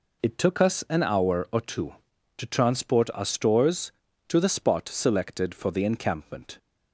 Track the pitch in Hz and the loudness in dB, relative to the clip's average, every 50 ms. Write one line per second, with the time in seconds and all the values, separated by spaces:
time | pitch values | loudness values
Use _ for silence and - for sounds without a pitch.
0 | _ _ _ _ - 110 - - - 180 180 - 190 190 - - - _ 156 170 | _ _ _ _ -4 -4 -2 2 0 0 4 4 2 2 2 -4 -6 _ -2 0
1 | 165 - 104 98 92 92 90 90 90 - - 113 - - - 117 85 69 - - | 0 2 2 2 2 2 2 0 -2 -2 -2 -4 -4 -2 -6 -6 -6 -6 -10 -18
2 | _ _ _ _ _ _ _ - - - - - 123 117 127 127 - - 131 117 | _ _ _ _ _ _ _ -14 -10 -4 0 2 2 2 2 -2 -2 2 2 2
3 | 117 - - - 98 - - - - 113 107 113 131 160 175 - - - _ _ | 2 2 -2 -6 -6 -6 -4 0 2 2 4 4 4 2 0 -4 -10 -12 _ _
4 | _ _ _ _ _ _ - 170 175 190 - - _ - 90 85 _ - - - | _ _ _ _ _ _ 0 0 2 0 -2 0 _ 0 0 0 _ -8 -10 -2
5 | - 131 107 92 90 - - - 92 90 - - - 98 85 95 98 107 117 - | 0 2 2 2 -2 -4 -4 -4 -4 -4 -4 -4 -6 -2 -2 0 0 0 -2 -2
6 | - 110 87 78 - _ - 65 - - - - _ _ _ _ _ _ | -2 -2 -2 -2 -8 _ -16 -16 -14 -18 -20 -20 _ _ _ _ _ _